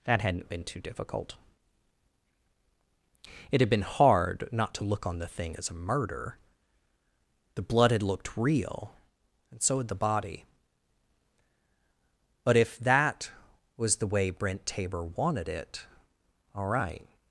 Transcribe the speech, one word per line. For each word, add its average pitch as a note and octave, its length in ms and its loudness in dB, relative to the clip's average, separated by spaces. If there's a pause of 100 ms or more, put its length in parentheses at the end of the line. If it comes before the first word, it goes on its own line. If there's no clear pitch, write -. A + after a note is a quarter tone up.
That A#2 160 4
hadn't F2+ 280 -2
been F2 140 -8
too - 160 -10
difficult. - 560 -8 (2250)
It C3+ 100 4
had A#2+ 80 6
been G#2+ 120 4
hard F#2 680 4
not A2+ 240 -2
to - 80 -6
look G2+ 220 -2
on E2+ 140 -4
the E2+ 80 -6
thing E2 300 -8
as - 120 -8
a - 40 -8
murder. F#2 640 -4 (1160)
The A2 60 -4
blood A#2 300 6
had A2 100 2
looked G2 360 -2
real A#2 560 0 (580)
and A#2 100 -10
so C3+ 160 2
had B2 120 -4
the G2 60 -4
body. G#2+ 500 0 (2000)
But A#2 140 6
if A2+ 220 4
that C3 500 2 (480)
was A2+ 200 2
the G#2+ 100 -2
way G2 220 2
Brent F#2+ 360 -4
Taber F2+ 380 -4
wanted G#2 460 -2
it, - 360 -8 (720)
all G2+ 120 -4
right. G#2 400 -4 (240)